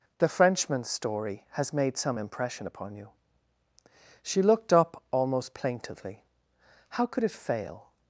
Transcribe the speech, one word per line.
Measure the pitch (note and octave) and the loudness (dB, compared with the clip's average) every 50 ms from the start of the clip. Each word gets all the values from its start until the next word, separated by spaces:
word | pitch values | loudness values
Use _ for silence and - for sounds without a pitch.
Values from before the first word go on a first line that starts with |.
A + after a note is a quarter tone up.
| _ _ _ | _ _ _
The | _ E3+ | _ 0
Frenchman's | D#3 - - F3+ F#3 F#3+ - - - D3 B2+ A#2+ - | 0 6 6 6 6 6 2 -2 -2 -2 -4 -2 -6
story | - - - A2+ G#2+ G#2+ G#2+ G#2 G2 - _ _ | -8 -4 -4 -4 -2 -2 -4 -4 -6 -8 _ _
has | - - C#3 - D#3 | -4 -4 -4 -2 0
made | C#3+ C#3 C3+ B2+ | 0 0 0 -2
some | - - C#3+ B2 | -2 -4 -4 -4
impression | A2+ G#2+ G#2 - - B2+ B2 - - G#2+ | -4 -6 -8 -6 -6 -6 -6 -6 -8 -10
upon | F2 - - F#2+ G2+ G#2 | -12 -10 -10 -12 -12 -12
you." | G#2 G2+ G#2 _ _ _ _ _ _ _ _ _ _ _ _ _ _ _ - _ _ - - - _ | -14 -16 -18 _ _ _ _ _ _ _ _ _ _ _ _ _ _ _ -20 _ _ -20 -20 -20 _
She | _ - - F#3+ F#3+ | _ -2 0 2 6
looked | G#3 A3+ A3 - - | 6 4 4 4 6
up | F3+ E3+ E3 E3 - - _ _ | 6 6 6 4 -2 -20 _ _
almost | - C3 C3 C3 C3 B2+ B2 - _ | 0 0 2 2 0 -2 -2 -6 _
plaintively. | - - C3 B2 A2+ - - - - - G2 G#2 - _ _ _ _ _ _ _ _ _ _ - _ _ _ | -4 -4 -4 -4 -4 -8 -12 -14 -12 -12 -12 -12 -12 _ _ _ _ _ _ _ _ _ _ -20 _ _ _
"How | - - B3 | -2 -2 -2
could | A#3+ - B3+ A3+ | 0 0 0 0
it | G#3+ | 0
fail?" | - - - - B2+ A2+ G2+ - E2+ A2 - _ _ _ _ | -2 -6 -4 -4 -2 -2 -4 -8 -10 -14 -18 _ _ _ _